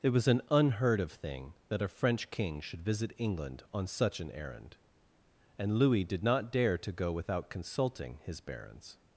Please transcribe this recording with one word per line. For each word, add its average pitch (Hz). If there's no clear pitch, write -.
It 139
was 123
an 127
unheard 127
of 85
thing 67
that 104
a 101
French -
king 80
should 82
visit 107
England 78
on 98
such -
an 80
errand, 73
and 104
Louis 120
did 90
not 117
dare 117
to 98
go 87
without 85
consulting 90
his 82
barons. 55